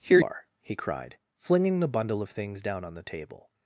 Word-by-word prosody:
"Here 360 Hz, -, +10 dB
are," -, -, -1 dB, 0.2 s
he -, -, -7 dB
cried, -, -, -6 dB, 0.2 s
flinging 180 Hz, +1 st, +4 dB
the 165 Hz, -, +3 dB
bundle 110 Hz, -4 st, -1 dB
of 100 Hz, -, -6 dB
things 100 Hz, -2 st, -7 dB
down 95 Hz, -3 st, -4 dB
on 85 Hz, -1 st, -11 dB
the 85 Hz, -, -13 dB
table. 80 Hz, -2 st, -12 dB
105 Hz, 215 wpm, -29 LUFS, -, 0.2 s, Here